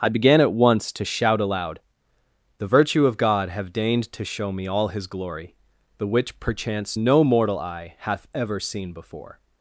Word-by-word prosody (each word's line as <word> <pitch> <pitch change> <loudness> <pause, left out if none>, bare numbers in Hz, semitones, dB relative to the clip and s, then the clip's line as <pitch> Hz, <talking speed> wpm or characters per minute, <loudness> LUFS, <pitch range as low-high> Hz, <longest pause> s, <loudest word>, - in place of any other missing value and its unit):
I 105 - +4
began 130 +7 +6
at 145 - +4
once 115 -2 +3
to 105 - -6
shout 110 +3 +1
aloud: 95 -6 -3 0.8
"The - - -7
virtue 150 +8 +4
of 125 -5 +2
God 105 -4 +1
have 95 -1 -9
deigned 115 +1 -1
to 110 - -9
show 100 0 -5
me 95 0 -7
all 100 +3 -1
His 105 -3 -8
glory, 90 -3 -10 0.4
the 105 - -5
which 120 +3 -1
perchance 105 -3 -5
no 130 +8 +5
mortal 115 -6 +2
eye 85 -1 -10
hath - - -5
ever 105 -5 -4
seen 95 -3 -7
before. 85 -1 -17
105 Hz, 180 wpm, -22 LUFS, 95-115 Hz, 0.8 s, began